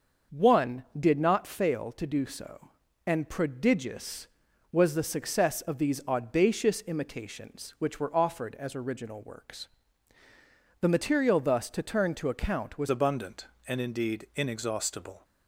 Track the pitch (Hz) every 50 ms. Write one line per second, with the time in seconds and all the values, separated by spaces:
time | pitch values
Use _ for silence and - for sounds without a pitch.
0 | _ _ _ _ _ _ 147 143 185 247 247 175 127 123 120 127 - _ _ 147
1 | 147 165 147 143 156 170 185 214 - - - - 202 165 127 107 107 113 - -
2 | 170 143 147 143 131 - - - - - - - - - _ _ _ _ _ _
3 | _ 175 165 160 147 - - - 170 147 127 127 139 240 254 165 127 110 110 -
4 | - - - - - _ _ _ _ _ _ _ _ _ - 165 180 165 147 160
5 | 151 - - 147 - - - - 185 156 - - - - 151 127 156 143 139 -
6 | - - 131 123 120 113 - 160 180 226 220 - - 220 196 - - - 165 151
7 | 131 - - 123 110 104 - - - - - - - - - _ 160 151 - -
8 | 147 139 160 165 170 165 - - 123 107 - - 139 135 - 135 120 131 127 120
9 | 120 110 107 107 101 - - - _ - - - - _ _ _ _ _ _ _
10 | _ _ _ _ - - - - _ _ _ _ _ _ _ _ - 175 175 170
11 | - - 302 294 269 247 196 156 127 143 127 117 - - - - 156 - - 220
12 | 196 175 160 - - 135 117 - - 190 196 135 107 - - - 147 139 131 120
13 | 139 139 143 127 101 90 - - - - _ _ _ - 127 127 123 120 113 120
14 | 117 113 110 107 - _ _ - 143 131 113 110 113 117 110 104 - - - 101
15 | 87 95 95 - _ _ _ _ _